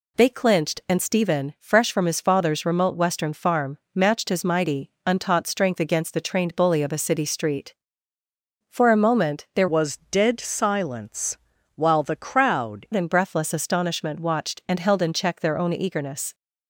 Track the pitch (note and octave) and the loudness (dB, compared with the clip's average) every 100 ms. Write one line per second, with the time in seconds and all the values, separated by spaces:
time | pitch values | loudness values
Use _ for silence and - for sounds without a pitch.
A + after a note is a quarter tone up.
0 | _ - B3+ - A#3+ F#3+ D3+ - - F3+ | _ 2 2 4 2 2 0 -8 -2 -2
1 | - A3 G3+ D3 C#3 - - G#3 A#3 - | 2 2 2 0 -2 -10 2 2 2 0
2 | E3+ D#3+ - F#3+ E3 D3+ E3+ F3 F#3 E3 | 0 0 2 2 2 0 0 0 0 0
3 | F3 - D#3 D#3 F3+ E3 C#3 D3 _ F#3 | -2 -2 -6 -2 -2 -2 -4 -10 _ 0
4 | G3 A3 - F3+ F#3 F3 E3+ C#3 - _ | 2 0 -2 -2 0 0 0 -4 -6 _
5 | - F#3 - E3+ - - F#3+ F3+ D#3 E3 | -2 -2 2 0 0 0 0 0 0 0
6 | D#3+ E3 - F#3 E3+ - F3+ D#3+ C#3+ D3+ | -2 -6 -4 -2 -2 0 2 2 0 -4
7 | - D#3+ D3 - D#3+ C#3+ - _ _ _ | -2 -2 -2 -2 -2 -2 -8 _ _ _
8 | _ _ _ _ _ _ _ - A#3+ G#3+ | _ _ _ _ _ _ _ 2 4 6
9 | G#3+ A#3+ D#3 D3 - - F#3 D#3 D3+ - | 4 4 0 -2 -6 -2 2 2 0 -4
10 | _ F#3+ A3 A#3 - - G#3 G3+ E3 A#2+ | _ 2 2 0 -8 -2 -2 0 -4 -6
11 | G#2+ - - - _ _ _ - D#3+ D#3 | -10 -8 -8 -8 _ _ _ 0 2 2
12 | D3+ D#3+ - C4 C4+ D#3 A#2 G#2 - G#3+ | 2 -6 -2 0 2 0 -4 -10 -6 -4
13 | E3+ F3+ F#3+ E3 D#3 D#3+ - F3+ F3 E3 | 0 0 0 -2 -2 -6 -2 -2 -2 -4
14 | D#3+ D#3 E3 D#3+ - - - F3+ F3+ G3 | -6 -4 -2 -2 -4 -10 -6 -2 2 2
15 | E3 E3 F3+ - E3 D3+ F3 E3+ F#3 D#3+ | 0 0 -4 -2 -2 0 -2 -2 -4 -4
16 | C#3 C#3 - - _ _ | -6 -8 -12 -12 _ _